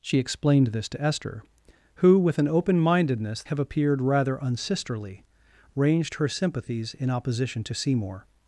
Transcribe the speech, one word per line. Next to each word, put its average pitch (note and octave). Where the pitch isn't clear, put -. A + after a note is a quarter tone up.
She -
explained C3+
this A2
to -
Esther, D3
who, F#3
with F3
an D3
open D#3+
mindedness C3+
have D3
appeared C#3+
rather C3+
unsisterly, A#2
ranged D3
her D3
sympathies A#2
in B2+
opposition B2
to A2+
Seymour. G2+